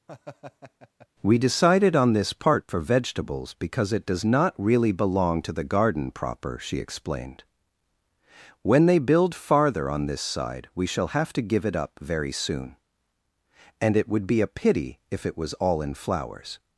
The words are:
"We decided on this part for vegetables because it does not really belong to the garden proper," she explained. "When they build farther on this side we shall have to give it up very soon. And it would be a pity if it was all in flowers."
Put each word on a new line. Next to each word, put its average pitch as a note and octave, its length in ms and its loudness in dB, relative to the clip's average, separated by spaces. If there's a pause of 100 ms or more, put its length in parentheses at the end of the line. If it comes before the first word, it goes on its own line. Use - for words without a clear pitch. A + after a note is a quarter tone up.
(1200)
"We A2 160 4
decided F3 560 4
on B2 160 4
this G#2 200 2
part - 380 0
for F#2 100 -2
vegetables D#2 800 -2
because G2+ 340 -2
it G#2+ 140 -2
does F2+ 180 -2
not C3 320 2
really A2+ 360 2
belong F#2 500 0
to - 100 -8
the D#2+ 120 -6
garden D#2 480 0
proper," B1 480 -8
she - 180 -6
explained. C2 680 -8 (1200)
"When C3+ 240 6
they F3 140 6
build D#3+ 360 2
farther C3+ 540 0
on D2 160 -2
this C#2+ 160 -4
side B1+ 540 -8
we F2+ 100 -2
shall F2+ 320 -4
have D#3 180 -2
to C#3 80 -2
give G#2 240 0
it F2+ 100 -2
up D2 260 -4
very D2+ 300 -2
soon. C2+ 460 -6 (1000)
And G#2+ 160 2
it G#2+ 120 2
would G2+ 180 -2
be A2+ 140 0
a G2+ 80 2
pity D#2 520 -2 (120)
if - 120 -8
it F2 140 -4
was D#2+ 160 -6
all F2+ 280 0
in C#2+ 120 -4
flowers." C2+ 640 -8 (200)